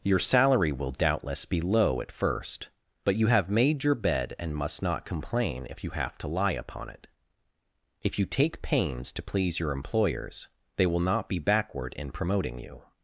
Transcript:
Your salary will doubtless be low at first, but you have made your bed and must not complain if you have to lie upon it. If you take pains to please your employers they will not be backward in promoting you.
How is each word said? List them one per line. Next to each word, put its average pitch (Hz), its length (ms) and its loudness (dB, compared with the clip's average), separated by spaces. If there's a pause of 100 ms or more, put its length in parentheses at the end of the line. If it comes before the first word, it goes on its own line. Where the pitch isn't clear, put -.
Your 95 160 4
salary 127 520 4
will 65 200 -4
doubtless 76 540 0
be 82 160 0
low 87 400 2
at - 100 -10
first, - 580 -4 (360)
but 101 100 2
you 110 120 2
have 104 220 2
made 131 340 2
your 147 120 4
bed 80 440 0
and 80 160 -4
must 73 260 -2
not 85 240 -2
complain 76 640 -4
if - 140 -10
you 85 80 -4
have 67 280 -4
to - 80 -6
lie 90 260 0
upon 57 360 -8
it. - 180 -16 (960)
If - 160 -2
you 98 80 2
take - 360 0
pains 82 500 0
to - 100 -6
please 92 380 0
your 78 120 -2
employers 69 760 -2 (320)
they 95 60 6
will 87 140 2
not 95 280 0
be 92 100 -2
backward 82 600 -2
in 71 120 -6
promoting 87 480 -2
you. - 260 -14 (200)